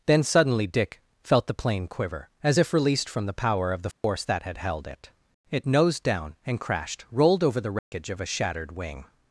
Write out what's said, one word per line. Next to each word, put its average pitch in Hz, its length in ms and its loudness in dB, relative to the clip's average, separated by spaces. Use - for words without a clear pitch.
Then 156 160 6
suddenly 131 440 4
Dick 101 340 -2
felt - 240 4
the 120 60 -4
plane 98 340 -2
quiver, 82 420 -8
as 147 160 4
if 170 160 4
released 143 360 2
from 107 160 -4
the 98 80 -4
power 95 400 0
of 90 100 -6
the 107 60 -4
force - 380 -2
that 92 180 -2
had 87 160 -10
held 85 280 -4
it. - 240 -16
It 139 160 -4
nosed 147 380 2
down 80 320 -2
and 120 160 -4
crashed, - 500 -4
rolled 165 320 4
over 127 180 0
the 107 100 -6
wreckage 101 400 -8
of 95 100 -6
a 87 60 -4
shattered 82 500 -4
wing. 73 280 -8